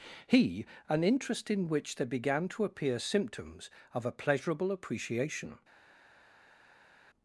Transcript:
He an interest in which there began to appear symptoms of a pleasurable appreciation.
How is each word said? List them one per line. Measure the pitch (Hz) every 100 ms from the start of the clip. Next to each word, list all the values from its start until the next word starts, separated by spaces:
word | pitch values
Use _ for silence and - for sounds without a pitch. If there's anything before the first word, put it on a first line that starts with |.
| - -
He | - 254 147 85 - - -
an | 156
interest | 175 262 - 233 -
in | 202 170
which | 147 - -
there | 127
began | 131 139 143 180
to | -
appear | 202 - 143 120
symptoms | - - - - 80 82 - - -
of | 123
a | 117
pleasurable | - - 139 - 156 185
appreciation. | 190 - 113 - 117 151 - 78 - - - - - - - - - - - - - - - - _